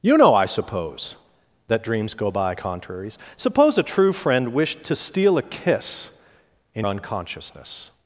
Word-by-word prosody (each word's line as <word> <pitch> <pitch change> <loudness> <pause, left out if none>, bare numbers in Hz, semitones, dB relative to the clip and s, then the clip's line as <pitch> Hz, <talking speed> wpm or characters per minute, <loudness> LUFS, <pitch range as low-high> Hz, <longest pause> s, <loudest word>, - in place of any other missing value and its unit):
"You 275 +9 +6
know, 290 - +9
I - - +4
suppose, - - -5 0.5
that 115 -1 0
dreams 110 -1 -3
go 105 -1 -2
by 95 -2 -1
contraries. 90 +3 -9 0.2
Suppose 285 +3 +4
a - - +5
true 195 -1 +3
friend 125 -10 0
wished 155 +1 -1
to 155 -2 -2
steal 190 +4 +3
a - - +1
kiss - - -2 0.6
in 110 -2 -4
unconsciousness." 100 0 -7
125 Hz, 150 wpm, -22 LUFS, -, 0.6 s, know